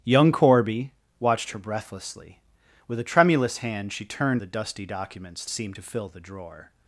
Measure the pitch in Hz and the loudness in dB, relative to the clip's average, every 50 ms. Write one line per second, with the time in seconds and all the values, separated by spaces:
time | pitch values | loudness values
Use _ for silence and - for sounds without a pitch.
0 | _ 120 123 135 147 165 160 - 156 135 127 123 110 110 110 117 135 135 _ _ | _ 4 6 6 6 6 6 6 6 6 6 6 4 0 -4 -6 -8 -10 _ _
1 | _ _ _ _ 120 117 117 110 - - - 107 92 107 107 107 - - 98 95 | _ _ _ _ 0 0 0 0 -2 -12 -12 -12 -10 -8 -8 -8 -8 -12 -16 -16
2 | - - - - - - 98 _ _ _ _ _ _ _ _ _ _ - 120 113 | -14 -16 -16 -16 -20 -20 -20 _ _ _ _ _ _ _ _ _ _ -10 -8 -8
3 | 117 - - 170 170 180 165 143 123 117 - - - 117 110 101 101 101 - - | -8 2 6 6 6 6 6 2 2 0 -2 -6 -6 -6 -6 -6 -8 -8 -10 -12
4 | 107 _ - - 147 135 127 120 104 92 - 110 107 - - - 98 90 104 95 | -12 _ -6 -2 0 0 0 -2 -2 -4 -8 -8 -8 -8 -10 -12 -10 -10 -8 -8
5 | 95 - - 95 92 87 87 - - - - - 113 101 95 - 95 - - 117 | -8 -10 -12 -16 -16 -16 -14 -14 -12 -10 -8 -8 -8 -10 -10 -14 -16 -8 -8 -8
6 | 104 92 _ 90 87 90 98 98 90 82 78 78 76 _ _ _ _ | -8 -8 _ -18 -18 -16 -16 -14 -14 -16 -18 -20 -20 _ _ _ _